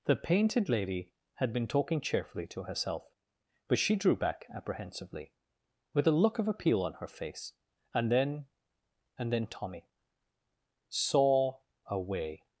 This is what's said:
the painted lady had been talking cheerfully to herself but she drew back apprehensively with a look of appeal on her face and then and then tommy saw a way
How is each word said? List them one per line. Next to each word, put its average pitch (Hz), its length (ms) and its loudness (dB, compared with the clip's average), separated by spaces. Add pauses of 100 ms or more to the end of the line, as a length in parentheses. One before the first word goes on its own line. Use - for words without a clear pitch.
the 139 100 4
painted 208 520 2
lady 95 460 -2 (220)
had 120 180 -2
been 120 140 0
talking 143 340 0
cheerfully 87 460 -4
to 95 160 -8
herself - 400 -4 (640)
but 123 100 2
she - 180 2
drew 196 200 4
back - 400 -4
apprehensively 92 760 -8 (640)
with 143 140 2
a 156 100 4
look 214 220 4
of 208 80 0
appeal 143 340 4
on 82 120 -2
her - 140 -10
face - 460 -10 (400)
and 117 180 2
then 139 340 0 (760)
and 117 120 -2
then 117 140 0
tommy 92 420 -10 (1040)
saw 135 680 2 (260)
a 101 140 -2
way 87 460 -4 (160)